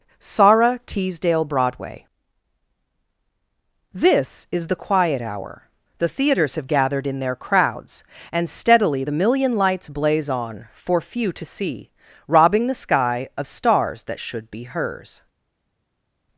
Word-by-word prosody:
Sara 225 Hz, +4 st, +5 dB
Teasdale 170 Hz, -4 st, -1 dB
Broadway 130 Hz, -4 st, -4 dB, 1.9 s
THIS 365 Hz, -, +2 dB
is 170 Hz, -2 st, -3 dB
the 185 Hz, -, -1 dB
quiet 175 Hz, -, 0 dB
hour; 105 Hz, -4 st, -10 dB, 0.3 s
the 170 Hz, -, 0 dB
theaters 270 Hz, -, +1 dB
Have 155 Hz, -, -6 dB
gathered 135 Hz, 0 st, 0 dB
in 135 Hz, -1 st, -4 dB
their 130 Hz, -1 st, -3 dB
crowds, -, -, -1 dB, 0.3 s
and 170 Hz, 0 st, -2 dB
steadily 210 Hz, -13 st, +4 dB
The 140 Hz, +2 st, -5 dB
million 240 Hz, -, +1 dB
lights 185 Hz, -4 st, 0 dB
blaze 150 Hz, +1 st, -1 dB
on 115 Hz, -5 st, -6 dB
for 175 Hz, -1 st, -2 dB
few 220 Hz, 0 st, -5 dB
to -, -, -6 dB
see, -, -, -3 dB, 0.4 s
Robbing 170 Hz, -, +5 dB
the 265 Hz, -, -2 dB
sky 125 Hz, -, +1 dB
of -, -, -3 dB
stars -, -, +1 dB
that -, -, -9 dB
should 110 Hz, 0 st, -7 dB
be 115 Hz, +3 st, -12 dB
hers. 125 Hz, -, -7 dB
160 Hz, 130 wpm, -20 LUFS, 135-195 Hz, 1.9 s, Sara